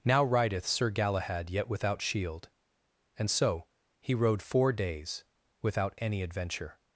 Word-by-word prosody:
Now 135 Hz, +3 st, +6 dB
rideth 120 Hz, -8 st, +2 dB
Sir 120 Hz, -3 st, +3 dB
Galahad 95 Hz, -4 st, -1 dB
yet 100 Hz, +2 st, -1 dB
without 105 Hz, -2 st, -1 dB
shield, 85 Hz, -6 st, -3 dB, 0.7 s
and 110 Hz, -1 st, -1 dB
so 85 Hz, -4 st, +2 dB, 0.3 s
he 130 Hz, -, -1 dB
rode 115 Hz, -4 st, +3 dB
four 130 Hz, +4 st, +3 dB
days 85 Hz, -7 st, -4 dB, 0.4 s
without 100 Hz, -3 st, 0 dB
any 105 Hz, -4 st, -2 dB
adventure. 90 Hz, 0 st, -6 dB
100 Hz, 140 wpm, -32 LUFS, 90-115 Hz, 0.7 s, Now